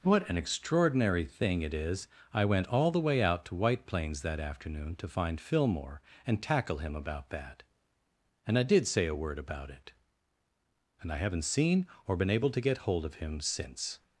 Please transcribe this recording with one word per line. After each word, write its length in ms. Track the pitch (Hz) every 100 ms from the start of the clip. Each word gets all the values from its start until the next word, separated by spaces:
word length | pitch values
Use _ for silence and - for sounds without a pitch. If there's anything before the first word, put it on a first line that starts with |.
"What 260 | 180 202 185
an 80 | 87
extraordinary 880 | - - - 165 170 131 107 87
thing 360 | 80 - 110 90
it 120 | 78
is 340 | 78 80 95 - - -
I 120 | 110
went 220 | 101 95 92
all 240 | 123 165
the 80 | 170
way 220 | 156 139
out 240 | 92 87
to 100 | -
White 300 | 87 113 123
Plains 360 | - 90 78 73
that 160 | 82 78
afternoon 560 | 73 71 82 76 76 87
to 100 | 90
find 320 | - 85 80
Fillmore 640 | - 160 135 82 69 71 _ -
and 160 | - 107
tackle 380 | - 151 - 73
him 160 | 78
about 340 | 76 73 73 -
that 340 | 76 67 - - _ _ _ _ _ _ _ -
and 120 | 117
I 40 |
did 220 | 127 202
say 200 | 120 -
a 100 | 82
word 240 | 76 78 71
about 300 | 69 71 69
it. 240 | 67 - _ _ _ _ _ _ _ _ _ _ _
And 80 | 87
I 60 |
haven't 280 | 76 98 85
seen 440 | 80 - 160 185 180 -
or 120 | - 90
been 120 | 95
able 200 | 110 135
to 100 | 123
get 200 | 131 127
hold 260 | - 87
of 100 | 80
him 240 | - 78 78
since." 600 | - - 71 64 - - _ _